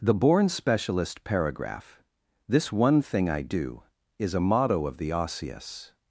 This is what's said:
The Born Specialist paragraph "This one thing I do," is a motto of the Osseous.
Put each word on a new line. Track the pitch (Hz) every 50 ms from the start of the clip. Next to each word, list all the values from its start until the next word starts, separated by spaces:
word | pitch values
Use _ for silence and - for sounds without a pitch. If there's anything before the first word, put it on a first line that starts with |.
| 110
The | 107 110
Born | 92 120 143 170 196 208 185
Specialist | - - _ 139 113 107 - - 95 90 85 - - - _
paragraph | - 107 92 80 76 64 - - 53 52 - - - - _ _ _ _ _ _ _ _ _ _ -
"This | 107 151 - -
one | 110 104 117 135 151 151 135
thing | - - 98 92 85
I | 78 76 69
do," | 60 - 87 71 64 60 58 - _ _ _ _ _ _
is | - 110 92 90
a | 90
motto | 90 95 107 120 135 123 104 82 76
of | 71 64
the | 62 80 76
Osseous. | 82 85 85 78 - - 78 65 - - - - - - - - _ _ _ _